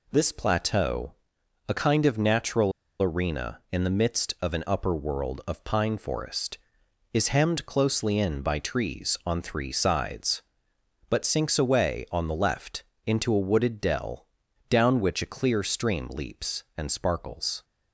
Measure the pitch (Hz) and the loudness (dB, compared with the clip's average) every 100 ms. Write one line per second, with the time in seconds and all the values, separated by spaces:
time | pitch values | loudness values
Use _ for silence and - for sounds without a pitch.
0 | _ 139 - - 107 87 - 104 69 60 | _ 2 2 0 0 2 2 0 0 -2
1 | 62 _ _ _ _ _ - - 151 151 | -6 _ _ _ _ _ -6 0 2 4
2 | 147 107 107 113 - 113 101 - _ - | 4 4 2 2 2 2 2 0 _ -2
3 | 95 82 90 71 58 - _ 90 92 95 | 0 2 0 -2 -6 -10 _ 0 0 2
4 | 117 - - - 87 80 82 98 95 80 | 2 0 -4 -4 -2 -2 -2 -2 0 -2
5 | 73 69 65 69 - 82 - 110 110 110 | -2 -2 -2 -4 -6 -8 -2 0 0 -2
6 | - 60 - - - - _ _ _ _ | -4 -6 -6 -6 -6 -10 _ _ _ _
7 | _ 113 - 139 160 165 - 139 139 - | _ 0 2 2 2 0 -2 2 2 2
8 | 110 104 98 69 69 76 - 127 95 - | 0 2 2 0 -2 -2 -2 -2 -2 -4
9 | - - - 85 - 78 67 - 95 78 | -4 -4 -2 -4 -4 -6 -4 0 2 2
10 | 52 52 - - _ _ _ _ _ _ | -2 -6 -4 -4 _ _ _ _ _ _
11 | _ 123 - 160 156 - 127 127 82 60 | _ -2 0 0 0 0 4 4 2 -2
12 | - 85 82 80 95 - - - _ _ | -4 -2 -2 0 0 -2 -8 -14 _ _
13 | - 110 120 104 95 110 120 107 92 67 | -2 0 2 2 4 2 2 0 -2 -2
14 | 55 62 _ _ _ _ _ 117 120 127 | -4 -10 _ _ _ _ _ 4 6 4
15 | 95 - - - 131 110 95 - 117 85 | 2 0 -8 -2 0 2 0 -2 0 -2
16 | 64 78 64 - - - _ - 76 - | -4 -8 -8 -8 -8 -8 _ -8 -6 -2
17 | 92 85 - - - - _ _ _ | -2 -2 -6 -8 -6 -6 _ _ _